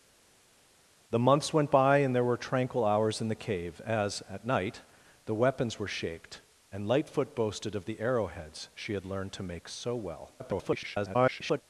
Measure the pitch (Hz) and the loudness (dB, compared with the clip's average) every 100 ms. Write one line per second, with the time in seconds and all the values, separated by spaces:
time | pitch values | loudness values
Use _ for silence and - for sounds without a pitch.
0 | _ _ _ _ _ _ _ _ _ _ | _ _ _ _ _ _ _ _ _ _
1 | _ 117 123 147 - 160 143 139 135 139 | _ 4 6 6 4 2 4 6 8 6
2 | 135 123 123 120 - 131 127 131 107 107 | 6 2 2 0 0 0 0 2 4 4
3 | 110 107 113 107 - 92 85 80 107 113 | 2 0 -4 -4 -4 -4 -4 -8 -2 0
4 | 104 - - 95 117 123 92 - - - | 0 -2 -10 -8 0 0 0 -6 -20 -20
5 | - _ - 110 127 135 120 - 98 - | -20 _ -6 2 2 2 -4 -4 -6 -4
6 | 92 82 - - _ _ _ 98 104 135 | -6 -8 -14 -20 _ _ _ -8 0 0
7 | 151 - 131 - 110 95 110 98 92 110 | 2 -2 -2 0 -2 -2 -6 -6 -8 -4
8 | 110 123 95 85 78 - - - - 101 | 0 0 -2 -6 -14 -14 -16 -12 -6 -6
9 | 92 98 95 - 92 82 - - 120 120 | -4 -8 -8 -8 -8 -8 -12 -8 -6 -6
10 | 92 76 - - - 95 - 131 - 104 | -6 -10 -14 -16 -6 -6 -2 -4 -4 -6
11 | 95 117 127 - - 151 | 0 4 2 2 -4 -2